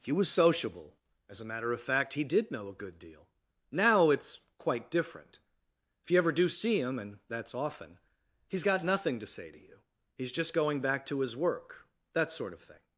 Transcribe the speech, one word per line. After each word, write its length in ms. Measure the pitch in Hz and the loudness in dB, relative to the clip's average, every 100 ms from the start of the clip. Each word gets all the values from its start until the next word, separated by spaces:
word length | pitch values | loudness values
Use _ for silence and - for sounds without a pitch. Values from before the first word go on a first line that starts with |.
He 100 | - | 0
was 180 | 160 190 | 0 2
sociable. 640 | - 170 165 113 87 78 _ _ _ - | 6 6 6 -2 -6 -18 _ _ _ -14
As 100 | 104 | -10
a 60 | |
matter 260 | 110 113 117 | -8 -4 -2
of 100 | 117 | -4
fact, 320 | - 135 135 | 0 0 0
he 100 | 143 | -4
did 280 | 143 180 226 | 0 0 0
know 160 | 117 98 | -8 -8
a 60 | |
good 260 | 95 101 82 | -10 -14 -14
deal. 280 | 82 78 - _ _ _ _ | -20 -20 -20 _ _ _ _
Now 380 | 156 226 208 160 | 0 4 6 6
it's 300 | 139 - - _ _ | 4 0 -12 _ _
quite 340 | - 120 - | -4 -4 -2
different. 480 | 170 - - - - _ _ _ _ _ _ | -2 -2 -10 -20 -20 _ _ _ _ _ _
If 80 | - | 2
you 60 | 180 | 4
ever 140 | 165 | 4
do 160 | 147 175 | 2 2
see 300 | - 226 208 | 2 2 0
him 200 | 127 131 | 0 -4
and 200 | 101 104 _ | -8 -14 _
that's 280 | 117 110 | -8 -6
often 440 | 123 147 - 78 - _ _ _ _ _ | -4 -6 -6 -16 -20 _ _ _ _ _
he's 140 | 185 | 0
got 200 | 196 190 | 0 0
nothing 360 | 170 190 165 120 | 0 0 0 -2
to 80 | 104 | -4
say 240 | - 85 | -6 -8
to 80 | 76 | -16
you. 220 | - - _ _ _ - | -20 -20 _ _ _ -8
He's 140 | 127 | -6
just 240 | 165 160 | -2 0
going 260 | 165 151 143 | 2 2 0
back 240 | 135 135 | 0 -2
to 140 | - 143 | -2 -2
his 180 | 131 117 | -2 0
work. 500 | 170 85 - - - _ _ | -2 -2 -10 -20 -20 _ _
That 180 | 165 156 | 0 0
sort 220 | - 107 | -2 -8
of 60 | 85 | -10
thing." 200 | - 78 _ | -20 -20 _